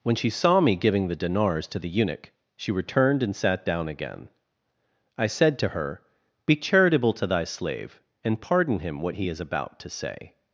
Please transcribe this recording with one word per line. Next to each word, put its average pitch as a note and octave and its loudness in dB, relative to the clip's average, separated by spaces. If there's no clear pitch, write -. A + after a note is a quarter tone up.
When A#2 2
she A#2 -2
saw F3 4
me C3 4
giving G2 2
the E2+ -2
dinars F2 0
to - -6
the F2 -6
eunuch, F#2 -2
she - -6
returned C3 2
and G2+ -2
sat F#2+ 0
down E2+ -2
again; C2 -10
I A2+ 0
said D3 2
to G2 0
her, D2+ -6
"Be D3+ 4
charitable D3+ 4
to - -2
thy F2 0
slave C2+ -8
and A2 -2
pardon E3 0
him D2+ -6
what F2 -4
he G2 -4
is D#2+ -6
about D2+ -6
to - -14
say." - -10